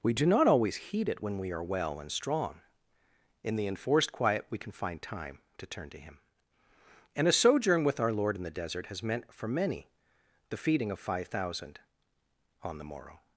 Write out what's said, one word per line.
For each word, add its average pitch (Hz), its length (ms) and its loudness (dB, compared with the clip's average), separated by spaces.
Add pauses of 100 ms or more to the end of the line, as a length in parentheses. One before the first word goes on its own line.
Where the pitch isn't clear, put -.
We 117 100 4
do 135 120 2
not 233 220 6
always 120 300 6
heed 208 320 -2
it - 140 -4
when 101 180 -2
we 95 120 -4
are 82 120 -4
well 87 360 -2
and 73 120 -10
strong. 123 500 -4 (840)
In 110 120 -2
the 104 120 0
enforced 131 440 0
quiet 107 380 0
we 113 80 -4
can - 140 -10
find 87 300 -6
time 73 380 -10 (180)
to - 80 -14
turn 76 260 -12
to 76 80 -14
Him. 73 200 -18 (960)
And 143 120 2
a 175 60 6
sojourn 214 500 6
with 143 160 2
our 117 140 2
Lord 104 240 0
in 92 60 -6
the 82 80 -6
desert 87 360 -6
has 98 160 -10
meant 113 320 -4
for - 140 -8
many 143 400 -2 (600)
the 110 80 -6
feeding 131 340 0
of 90 80 -6
five 90 280 -4
thousand 87 520 -6 (840)
on 80 160 -8
the 76 60 -10
morrow. 71 360 -12 (160)